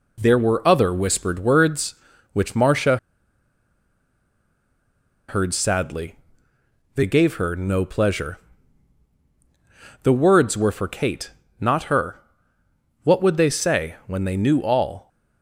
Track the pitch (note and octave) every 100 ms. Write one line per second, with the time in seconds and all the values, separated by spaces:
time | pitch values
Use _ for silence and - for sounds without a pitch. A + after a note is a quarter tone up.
0 | _ - A2+ B2 A2+ A2+ E3 F3+ F#2+ F2+
1 | F#2+ - F#2+ F2 G#2+ D3 D#3+ D3+ - -
2 | _ _ _ G2+ F#2+ A2+ B2+ C#3+ C#3+ B2+
3 | _ _ _ _ _ _ _ _ _ _
4 | _ _ _ _ _ _ _ _ _ _
5 | _ _ - G2+ F#2 - - F#2 D2+ D#2
6 | E2 - _ _ _ _ _ _ _ -
7 | G2+ D3 E3 - F2 F2 F#2 F#2+ F#2 -
8 | G#2 - D2+ - _ _ _ _ _ _
9 | _ _ _ _ _ _ _ _ - _
10 | - B2+ E3 F#3+ A#2+ G#2 G#2+ - F#2+ -
11 | A#2+ D#2 - _ _ _ A2 D3+ - C#3
12 | F2 - _ _ _ _ _ _ _ _
13 | - F3+ F#3 E3 D#3 - F3 A#2+ D#2+ -
14 | - F#2+ F#2+ F#2+ A2+ D3 - B2+ E2 E2+
15 | _ _ _ _